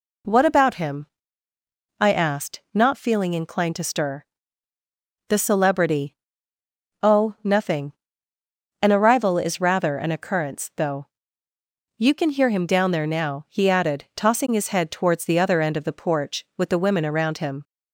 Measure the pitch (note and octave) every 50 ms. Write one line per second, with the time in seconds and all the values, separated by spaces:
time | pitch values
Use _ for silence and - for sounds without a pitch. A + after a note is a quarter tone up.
0 | _ _ _ _ _ G3+ G#3 A#3+ C#4 D#4+ D#4 C#4+ C4+ C4 - - E3+ D3 C#3 C#3+
1 | D3 _ _ _ _ _ _ _ _ _ _ _ _ _ _ _ _ _ _ _
2 | G#3 G#3 - - E3+ D3+ C#3+ C#3+ - - - - _ _ _ G3+ A3+ C4+ C#4 -
3 | - A#3+ A3 G#3 F#3+ F3 F3 E3 E3 - - - F3 E3 E3 - E3 - - -
4 | D3+ C#3+ C3+ C#3+ _ _ _ _ _ _ _ _ _ _ _ _ _ _ _ _
5 | _ _ _ _ _ _ G#3+ G#3 - - G#3 G3 F#3+ F#3+ F#3+ F#3 F3 D#3+ D#3+ D3
6 | C#3 C#3+ _ _ _ _ _ _ _ _ _ _ _ _ _ _ _ _ _ _
7 | - G#3+ G#3+ G#3 G#3+ A3 G#3 _ - G3 G3 G#3+ - - E3 D3 C#3+ D3 _ _
8 | _ _ _ _ _ _ _ _ _ _ _ _ _ _ _ _ - G3+ G#3 G3
9 | G#3 A3 B3 B3+ A3 G3 F3+ F3 - E3+ - - F3+ F3+ F#3 F#3+ - D#3 C#3+ C3+
10 | - E3 D#3+ D#3 - - G#3 F3+ D#3 C#3 - - - - _ - D#3 C#3+ C#3 C#3
11 | C#3+ _ _ _ _ _ _ _ _ _ _ _ _ _ _ _ _ _ _ _
12 | A3 C4 D4 - F4 D#4 C#4 C#4 C4+ B3 G#3+ F#3 F3+ D#3+ F#3 F#3 F#3 F#3 F3+ D#3
13 | D3+ D#3 D#3+ D#3+ E3 D3 C#3 C#3 - _ _ - G3 F#3+ F#3 F#3 F3 D#3 C#3+ C#3
14 | - _ _ - - G#3+ A#3 - C#4+ B3 A#3 G#3+ - - - F#3 E3+ D#3+ - -
15 | F#3+ F3 E3+ E3 - - E3 E3+ F#3 G3 F#3 D#3+ D#3 D#3 D#3 D#3+ D3 D#3+ D3 -
16 | - F3+ E3 D3+ C#3+ - - - - _ _ - F3+ - F#3 E3+ F3+ G3+ G3+ F3
17 | D#3 D3+ D3+ D#3+ D#3+ D#3+ D#3 - D#3+ C#3+ C3+ C#3+ D3 _ _ _ _ _